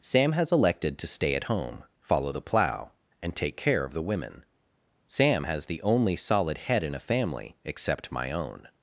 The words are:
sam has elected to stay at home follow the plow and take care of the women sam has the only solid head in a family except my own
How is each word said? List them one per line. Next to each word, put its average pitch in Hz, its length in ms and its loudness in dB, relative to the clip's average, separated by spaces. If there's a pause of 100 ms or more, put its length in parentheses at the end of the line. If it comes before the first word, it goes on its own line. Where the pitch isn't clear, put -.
sam 135 300 4
has 160 200 0
elected 85 460 4
to - 100 -4
stay 71 280 0
at 69 100 -4
home 62 400 -4 (160)
follow 69 320 0
the 71 140 -4
plow 69 500 0 (300)
and 87 120 -4
take 73 220 -4
care 113 260 0
of 67 120 -6
the 80 80 -2
women 80 420 -6 (640)
sam 123 400 2
has 78 220 -4
the 82 160 -6
only 107 340 2
solid 87 420 0
head 117 240 0
in 73 120 -4
a 69 60 -6
family 78 640 -4
except - 460 -2
my 65 220 -4
own 67 360 -6 (140)